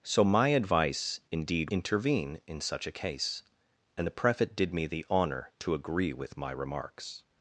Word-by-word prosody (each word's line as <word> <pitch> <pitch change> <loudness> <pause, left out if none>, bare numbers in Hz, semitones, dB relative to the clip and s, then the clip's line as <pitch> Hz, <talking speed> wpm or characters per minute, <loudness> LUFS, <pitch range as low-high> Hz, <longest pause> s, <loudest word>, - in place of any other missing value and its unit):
So - - +5
my 105 +7 +6
advice, 85 - +3
indeed, 80 0 -1
intervene 100 - 0
in 80 -2 -9
such - - -3
a - - -6
case, - - -3 0.5
and 85 - -2
the 85 - -4
Prefet 120 -2 +2
did 95 -2 +1
me 80 -2 -1
the 80 0 -5
honor 85 -9 +1
to 85 - -1
agree 80 +3 -1
with 70 +1 -10
my - - -5
remarks. 70 0 -7
85 Hz, 170 wpm, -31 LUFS, 75-100 Hz, 0.5 s, my